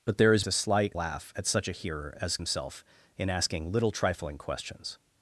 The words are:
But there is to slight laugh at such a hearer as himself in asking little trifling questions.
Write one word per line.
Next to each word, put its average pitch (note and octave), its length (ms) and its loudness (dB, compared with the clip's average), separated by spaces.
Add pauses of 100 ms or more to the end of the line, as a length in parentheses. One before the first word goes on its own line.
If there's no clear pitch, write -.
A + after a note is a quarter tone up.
But G#2+ 120 0
there A2 160 10
is G#2 100 6
to F#2+ 100 -2
slight G#2 420 2
laugh E2 420 -6
at - 100 -6
such G2+ 220 0
a F2+ 60 -4
hearer D2+ 480 -8
as F2 160 -4
himself D2 480 -6 (320)
in F#2+ 140 0
asking F2 420 -2
little A2+ 200 2
trifling E2+ 460 -2
questions. - 600 -10 (240)